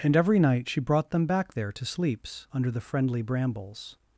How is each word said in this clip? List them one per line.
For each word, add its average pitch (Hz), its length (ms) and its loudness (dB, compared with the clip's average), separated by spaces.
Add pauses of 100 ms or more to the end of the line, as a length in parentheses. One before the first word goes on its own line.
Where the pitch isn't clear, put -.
And 147 140 4
every 196 220 4
night 127 280 4
she - 120 -4
brought 151 320 0
them 170 140 2
back 185 280 -2
there 104 180 -4
to - 140 -10
sleeps - 680 -4
under 127 180 0
the 117 100 -4
friendly 127 400 -2
brambles. 110 760 -4 (200)